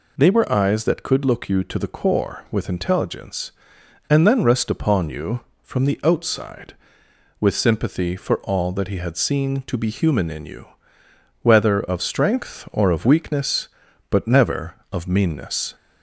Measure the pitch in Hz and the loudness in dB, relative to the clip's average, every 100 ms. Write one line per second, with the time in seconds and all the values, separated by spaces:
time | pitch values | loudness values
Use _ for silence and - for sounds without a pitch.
0 | _ - 156 220 - 110 98 107 - - | _ 2 4 4 2 2 2 2 0 -2
1 | - 139 139 117 - 98 95 101 98 - | 0 2 2 0 0 0 0 -4 -6 -2
2 | 190 135 - - - 104 - 90 - 180 | 0 0 -2 -10 -6 -4 -2 -4 0 0
3 | 95 - 52 - - _ _ _ _ _ | 0 -8 -12 -12 -12 _ _ _ _ _
4 | _ 151 175 262 127 127 - 95 - 101 | _ 4 4 4 4 2 0 -2 2 2
5 | 80 65 82 120 _ _ _ 127 139 - | 0 -4 -4 -6 _ _ _ -2 0 2
6 | 151 175 - - 53 - - - _ _ | 2 0 -2 -8 -10 -14 -18 -20 _ _
7 | _ _ _ _ 104 - 123 110 117 - | _ _ _ _ 0 2 0 2 -2 -2
8 | 87 92 - 123 - 95 90 98 95 95 | -4 -4 -2 -2 0 -2 0 -2 -4 -4
9 | 87 82 - 143 135 135 - 113 110 - | -6 -6 -4 -2 -2 -4 -4 -4 -4 0
10 | 160 131 82 78 76 60 - _ _ _ | 0 2 -2 -6 -10 -14 -16 _ _ _
11 | _ _ _ _ 120 110 107 101 - 90 | _ _ _ _ 4 6 6 0 0 -4
12 | - - 156 247 - - - - 98 82 | -4 0 0 0 -6 -16 -8 0 2 4
13 | 117 160 - 143 139 - - _ _ _ | 2 0 0 -4 -2 -6 -8 _ _ _
14 | _ 101 110 131 95 73 80 - _ 90 | _ 0 4 4 4 0 -6 -14 _ -8
15 | 87 95 92 73 - - - - _ _ | 0 2 2 -2 -6 -8 -8 -12 _ _